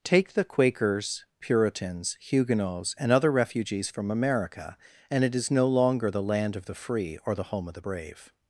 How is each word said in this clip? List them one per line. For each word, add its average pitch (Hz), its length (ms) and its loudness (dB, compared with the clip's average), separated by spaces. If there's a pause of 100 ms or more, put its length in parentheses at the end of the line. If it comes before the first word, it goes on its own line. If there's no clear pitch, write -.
Take 185 300 4
the 196 120 0
Quakers, 110 800 0 (140)
Puritans, 98 800 0
Huguenots 107 800 -2
and 131 140 0
other 135 200 6
refugees 113 580 -2
from 101 200 -6
America 107 680 -2 (340)
and 131 140 2
it 123 100 0
is 120 160 -2
no 131 160 4
longer 127 440 2
the 98 120 -2
land 104 320 0
of 95 120 -10
the 98 80 -10
free 92 520 -6
or 107 80 -2
the 95 160 -6
home 92 160 -4
of 85 80 -10
the 90 60 -12
brave. 85 540 -10 (180)